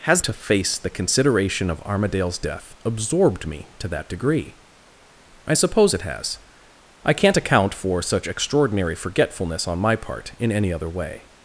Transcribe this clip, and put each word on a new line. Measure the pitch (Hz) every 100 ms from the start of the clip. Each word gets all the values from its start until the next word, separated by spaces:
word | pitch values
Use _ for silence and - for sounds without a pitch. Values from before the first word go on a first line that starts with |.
Has | - 180
to | -
face | - - 101 92 -
the | 90
consideration | - 92 - 135 110 98 - 92
of | 80
Armadale's | - 101 104 95 90 -
death | 78 76 - -
absorbed | 113 110 110 165 180 90 78
me | 73 - -
to | 90
that | 80 -
degree? | 87 127 156 - - - - - - - - - - -
I |
suppose | 156 180 - 202
it | 90
has. | 95 57 - - - - - - - - -
I |
can't | 151 196 185
account | - 127 98
for | - 95 90
such | - 98 85
extraordinary | - - 147 139 101 85 82
forgetfulness | 92 117 - - 87 82 -
on | 87
my | 107 113
part | - - - -
in | 120
any | 104 98
other | 82 82
way. | 90 78 - - -